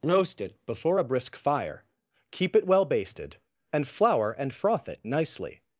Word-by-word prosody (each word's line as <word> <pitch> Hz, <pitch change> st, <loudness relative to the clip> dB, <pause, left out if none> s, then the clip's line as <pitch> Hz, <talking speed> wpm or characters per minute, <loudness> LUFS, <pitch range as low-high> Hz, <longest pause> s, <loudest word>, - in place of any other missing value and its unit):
Roast 180 Hz, +3 st, +2 dB
it -, -, -10 dB
before 175 Hz, +4 st, +1 dB
a 185 Hz, -, +4 dB
brisk 130 Hz, -3 st, -3 dB
fire, 145 Hz, 0 st, -2 dB, 0.5 s
keep 185 Hz, +1 st, -1 dB
it 210 Hz, -4 st, +5 dB
well 190 Hz, +1 st, +7 dB
basted, 95 Hz, -, -3 dB, 0.4 s
and 145 Hz, -2 st, 0 dB
flour 145 Hz, -, +3 dB
and 135 Hz, +1 st, -5 dB
froth 205 Hz, -, 0 dB
it -, -, -11 dB
nicely. 150 Hz, +7 st, -3 dB
160 Hz, 165 wpm, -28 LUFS, 135-190 Hz, 0.5 s, well